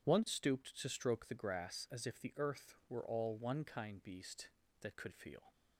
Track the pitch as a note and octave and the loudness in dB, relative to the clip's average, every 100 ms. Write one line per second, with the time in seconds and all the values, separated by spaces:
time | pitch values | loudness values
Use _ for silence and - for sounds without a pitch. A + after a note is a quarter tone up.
0 | - F#3 A3+ - C#3+ C3 - - C3 - | 8 6 6 2 4 2 0 -6 -6 0
1 | B2+ A#2 - A#2+ G#2 F#2 F2+ - - B2+ | 2 2 0 -4 0 0 -2 -6 -6 -4
2 | B2 - C3+ - D3 C3 - - _ A#2+ | -4 -4 -8 0 0 0 -10 -20 _ -4
3 | - A#2 A2+ A2 A#2+ C#3+ D3 B2+ G#2+ G2+ | 0 2 2 0 0 0 0 -4 -4 -6
4 | - F#2 - - - _ _ _ G#2 - | -8 -8 -8 -12 -14 _ _ _ -8 -6
5 | G2+ - - - - _ _ | -10 -8 -12 -12 -16 _ _